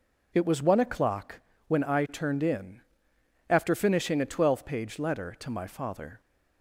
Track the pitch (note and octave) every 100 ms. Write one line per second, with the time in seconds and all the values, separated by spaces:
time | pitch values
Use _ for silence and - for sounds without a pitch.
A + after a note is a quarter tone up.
0 | _ _ _ F3 F3 D3 D3 G#3 A#3+ -
1 | B2+ G2+ - - _ _ _ D#3 C#3 C#3+
2 | D3 C#3+ D3+ C#3 D#3+ A#2 F#2+ G2 _ _
3 | _ _ _ _ _ E3+ - D#3+ G#3 F3+
4 | - D3+ C3 - D#3 C3 - C3 A2 -
5 | D3+ B2+ F2 G#2 C#3 A2 F#2 - B2+ F#2
6 | D2+ G#2+ _ _ _ _